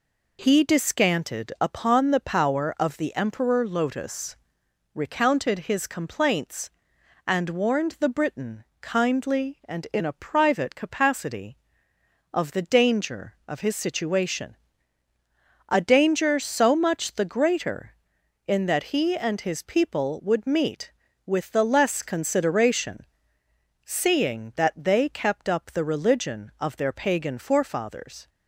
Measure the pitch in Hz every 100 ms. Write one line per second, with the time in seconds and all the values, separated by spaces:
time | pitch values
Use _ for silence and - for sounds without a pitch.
0 | _ _ _ - 262 285 294 302 - -
1 | 190 170 - 113 113 - 165 - 233 240
2 | 277 277 - 185 143 139 151 - 160 -
3 | 156 - 208 - 247 247 226 175 151 123
4 | 76 - - - _ _ _ _ _ -
5 | 143 - 240 277 269 190 165 202 - -
6 | 165 - 302 180 - - - _ _ _
7 | _ _ - 180 170 170 208 269 320 -
8 | 294 247 302 - 123 110 _ _ - 226
9 | 240 262 269 269 269 285 - 170 - -
10 | 160 - - 302 311 254 127 - 214 -
11 | 269 262 147 110 104 - _ _ _ _
12 | _ _ _ 175 151 190 175 247 240 220
13 | - 110 95 _ - 143 208 208 180 -
14 | 160 190 180 - - - _ _ _ _
15 | _ _ _ _ _ _ _ 196 170 254
16 | 311 311 311 294 - - 233 311 330 330
17 | - - 190 226 311 359 - 98 - _
18 | _ _ _ _ - 196 185 156 - 285
19 | 330 359 233 208 190 160 - 339 339 156
20 | 135 156 180 226 262 302 220 - - _
21 | _ _ - 190 - 220 220 269 285 -
22 | - 170 160 190 165 185 240 226 - -
23 | - _ _ _ _ _ _ _ - -
24 | 359 349 160 113 110 - 160 - 156 208
25 | 285 - 214 202 - 170 - 180 151 151
26 | 185 262 160 110 104 _ 151 - 139 -
27 | 202 175 151 123 - 277 269 127 110 -
28 | - - - _